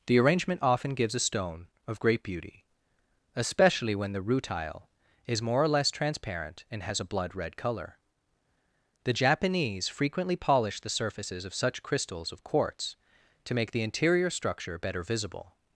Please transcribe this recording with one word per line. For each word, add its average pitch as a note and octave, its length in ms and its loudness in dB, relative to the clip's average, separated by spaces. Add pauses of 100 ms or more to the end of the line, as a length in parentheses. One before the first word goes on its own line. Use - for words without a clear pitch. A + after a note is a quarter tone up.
The B2 100 6
arrangement E3+ 460 4
often C3+ 320 2
gives A2+ 180 0
a B2+ 60 -2
stone F2 480 -4 (200)
of A2 120 -6
great A2+ 240 4
beauty, - 420 -10 (720)
especially B2 580 4
when G2+ 200 -2
the G2 80 -2
rutile F#2 680 -2 (400)
is A2+ 160 -2
more A#2+ 200 2
or D#3+ 40 4
less D3 240 2
transparent F2+ 800 -6
and A2 120 -8
has G2+ 160 -4
a G#2 60 -4
blood F2+ 300 -4
red E2+ 200 -6
color. A2 440 -6 (1040)
The B2 100 0
Japanese C3+ 720 2
frequently F3+ 480 -2
polish B2+ 440 2
the G#2+ 100 -10
surfaces G2+ 560 -4
of - 80 -10
such - 300 -2
crystals F2+ 480 -4
of - 120 -16
quartz - 520 0 (500)
to - 80 -4
make A#2 180 0
the A2+ 120 0
interior F3 460 2
structure F2+ 500 -4
better F#2 240 -4
visible. G#2 520 -6 (200)